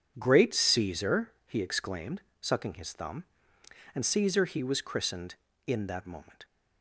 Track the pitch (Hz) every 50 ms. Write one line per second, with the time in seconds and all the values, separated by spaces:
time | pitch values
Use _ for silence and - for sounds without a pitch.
0 | _ _ _ 127 107 123 131 156 233 233 - - - - - 123 107 95 87 -
1 | 101 98 143 220 233 - _ _ _ _ - 117 92 - - - - 101 95 87
2 | 78 107 175 208 _ _ _ _ - - 147 - - 110 90 90 82 - - -
3 | 80 78 95 147 - _ _ _ _ _ _ _ - - - - - - - 135
4 | 120 - - 214 208 196 175 196 185 185 - 156 127 127 139 - - - - 120
5 | - - 98 90 87 90 - _ _ _ _ _ _ - 127 107 101 92 90 92
6 | - 90 87 76 - - - _ - _ _ _ _ _ _ _